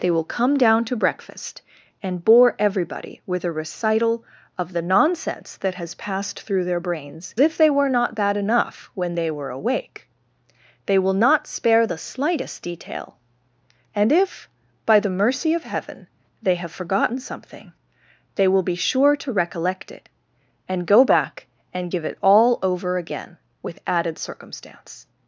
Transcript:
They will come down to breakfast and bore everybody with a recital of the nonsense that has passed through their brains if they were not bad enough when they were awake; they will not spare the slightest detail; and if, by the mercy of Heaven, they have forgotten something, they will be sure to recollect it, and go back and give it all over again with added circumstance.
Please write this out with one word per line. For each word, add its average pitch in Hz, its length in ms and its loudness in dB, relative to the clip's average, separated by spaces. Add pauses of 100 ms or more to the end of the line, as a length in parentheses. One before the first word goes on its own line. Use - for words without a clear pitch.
They 180 100 2
will 165 240 -2
come 269 220 0
down 226 280 4
to 247 100 -2
breakfast - 680 -4 (420)
and 180 220 -4
bore 240 320 6
everybody - 720 -2
with 180 180 -4
a 175 60 -2
recital 220 720 -2 (340)
of 180 160 -6
the 170 80 -2
nonsense 208 760 0
that 185 180 -4
has 175 200 -10
passed - 460 -8
through 190 240 -2
their 175 140 -2
brains 160 600 -8
if 311 180 4
they 311 140 6
were 277 180 2
not 240 260 0
bad 202 220 0
enough 202 560 -2
when 175 220 -4
they 165 160 0
were 143 180 -6
awake; 180 580 -6 (800)
they 196 140 2
will 190 160 0
not 254 320 2
spare 226 400 2
the 165 100 -4
slightest - 640 -4
detail; - 560 -10 (760)
and 214 160 4
if, 370 360 2 (380)
by 214 140 6
the 190 100 0
mercy 247 460 0
of 330 80 -4
Heaven, - 440 -8 (320)
they 190 140 0
have 170 180 -4
forgotten 202 480 -2
something, - 520 -14 (640)
they 190 120 4
will 190 140 4
be 175 140 -2
sure 277 400 2
to 285 180 -6
recollect 180 560 -2
it, - 180 -16 (600)
and 180 180 -2
go 208 180 8
back 156 440 0 (260)
and 180 160 -6
give 165 160 -4
it - 180 -6
all 220 400 6
over 180 360 -2
again 165 400 -8 (240)
with - 240 -8
added 165 320 -2
circumstance. - 920 -14 (200)